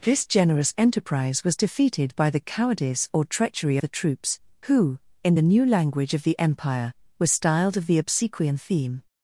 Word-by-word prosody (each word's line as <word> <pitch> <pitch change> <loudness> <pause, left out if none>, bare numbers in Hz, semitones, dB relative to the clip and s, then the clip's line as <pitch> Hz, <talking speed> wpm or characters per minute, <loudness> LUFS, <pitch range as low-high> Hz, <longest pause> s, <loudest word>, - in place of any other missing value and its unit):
This 250 +5 +2
generous 160 - +3
enterprise 145 - +1
was 175 -3 +1
defeated 210 - 0
by 155 -1 +2
the 150 - -1
cowardice 150 - -2
or 155 - +2
treachery 155 -6 -1
the 150 0 -5
troops, 150 -8 -2 0.2
who, 205 - +2 0.2
in 175 -2 +3
the 160 - +3
new 210 +11 +5
language 150 - +1
of 155 - -1
the 160 +1 0
empire, 135 -6 -2 0.2
were 170 - +1
styled 170 +6 +2
of 180 -4 -3
the 170 -2 +3
Obsequian 155 -4 -1
Theme. 135 -7 -4
160 Hz, 170 wpm, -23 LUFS, 140-200 Hz, 0.2 s, new